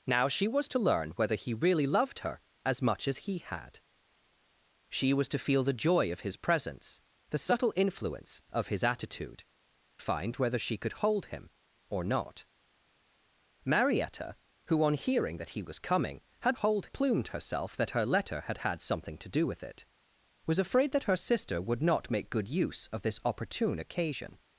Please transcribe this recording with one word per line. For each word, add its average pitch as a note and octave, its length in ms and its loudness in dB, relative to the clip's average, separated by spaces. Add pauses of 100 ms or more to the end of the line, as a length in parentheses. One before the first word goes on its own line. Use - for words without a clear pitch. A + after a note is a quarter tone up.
Now B2+ 200 4
she F#3+ 200 0
was C#4 220 0
to C4 100 0
learn F#2 320 2
whether G#2+ 240 0
he A#2 180 -6
really D#3 320 2
loved G3+ 340 0
her - 220 -6 (240)
as C3 160 0
much A#2+ 260 2
as C3+ 180 -2
he G3 140 -4
had. - 400 -12 (1080)
She C3+ 240 2
was C#3 160 2
to C3 100 0
feel C3+ 240 4
the B2+ 160 2
joy D3+ 320 4
of F2 100 -4
his G2 160 -2
presence, - 640 -2 (280)
the D3+ 80 0
subtle A#3+ 380 2
influence A2 680 -2 (100)
of A2+ 160 -2
his G2+ 160 0
attitude. E2+ 600 -4 (560)
Find F#2 380 -2
whether A#2+ 220 0
she - 180 -2
could - 160 -4
hold G#3+ 340 0
him - 240 -12 (380)
or F#2 140 -2
not. G#2 420 -2 (1200)
Marietta, E3+ 680 0 (300)
who D#3 180 2
on D3+ 120 4
hearing C#3+ 420 0
that - 140 -8
he G#2+ 120 -6
was D#2+ 160 -6
coming, C3 440 -2 (180)
had B3 180 0
hold G#3+ 340 0
plumed B3 440 0
herself - 480 -2
that A#2+ 140 0
her A2+ 160 0
letter C#3 340 0
had - 180 -6
had F2+ 220 -2
something D#2+ 380 -2
to - 100 -12
do D3 180 2
with F#2 160 -4
it, - 220 -12 (600)
was D#3+ 120 2
afraid B3+ 320 2
that - 140 0
her F#3 120 4
sister G2 440 2
would A2+ 200 0
not D#3+ 300 2
make A2 180 0
good G#2+ 200 0
use C#3 380 0
of G#2+ 160 -6
this - 220 0
opportune A#2 540 0
occasion. - 600 -4 (200)